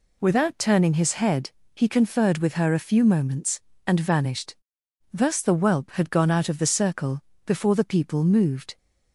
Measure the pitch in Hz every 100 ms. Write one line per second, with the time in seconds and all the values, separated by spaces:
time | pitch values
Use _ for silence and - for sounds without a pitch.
0 | _ _ 196 208 320 - 220 202 175 156
1 | 170 - 220 143 135 _ _ - 226 247
2 | 226 - 214 160 165 165 165 160 - 214
3 | 233 170 135 135 - - _ - - 175
4 | 165 160 135 123 - - _ _ _ _
5 | _ 180 277 311 - 170 208 156 - -
6 | 165 170 160 170 165 151 156 - 196 -
7 | 139 139 _ _ - 185 208 202 - 185
8 | 151 151 165 214 175 131 - - _ _
9 | _